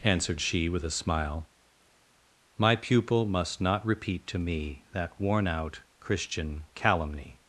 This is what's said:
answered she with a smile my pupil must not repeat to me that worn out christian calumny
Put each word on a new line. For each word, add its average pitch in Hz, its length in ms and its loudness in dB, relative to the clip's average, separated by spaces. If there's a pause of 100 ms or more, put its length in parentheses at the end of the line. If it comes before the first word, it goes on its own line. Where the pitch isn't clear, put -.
answered 90 380 2
she 82 260 0
with 85 160 -2
a 82 80 -4
smile 78 560 -2 (1080)
my 110 180 6
pupil 117 500 2
must 92 360 -2
not 101 240 2
repeat 104 420 -2
to - 100 -6
me 78 540 -4
that 87 280 -6
worn 101 280 2
out 80 340 -4 (180)
christian 78 760 -4
calumny 76 640 0 (120)